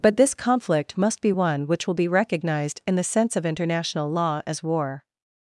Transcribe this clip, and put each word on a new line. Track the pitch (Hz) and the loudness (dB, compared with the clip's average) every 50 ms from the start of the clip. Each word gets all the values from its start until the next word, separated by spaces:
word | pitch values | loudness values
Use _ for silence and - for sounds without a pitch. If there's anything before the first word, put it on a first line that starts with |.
But | - 214 208 | 6 4 6
this | 240 269 277 - | 6 4 4 2
conflict | - - 240 247 240 - - 170 151 147 - - | -2 0 0 0 0 2 0 0 0 0 -2 -2
must | 185 190 220 - _ | 0 0 0 0 _
be | - 214 | 0 0
one | 190 185 185 165 147 143 143 | 2 2 2 0 0 0 0
which | 143 170 170 - | 0 0 0 0
will | - 175 | -4 0
be | 165 175 175 | 0 0 2
recognized | 175 185 226 - 208 160 156 170 156 147 147 147 - - _ - | 2 2 2 2 -2 -2 -2 -2 -2 0 -2 -4 -6 -6 _ -2
in | 185 | 0
the | 180 175 | 0 -2
sense | - - 220 226 226 - | 0 0 0 0 2 0
of | 196 165 | -2 -2
international | 165 160 160 175 170 165 165 165 - - 160 147 147 | -2 -2 -2 -2 -2 -2 -2 -4 -4 -4 -4 -4 -2
law | 156 170 170 165 151 151 - | -2 -2 0 -2 -2 -4 -6
as | - 156 - - | -8 -8 -6 -4
war. | 160 165 160 147 135 135 139 _ _ _ _ _ _ _ _ | -2 -2 -2 -2 -4 -6 -10 _ _ _ _ _ _ _ _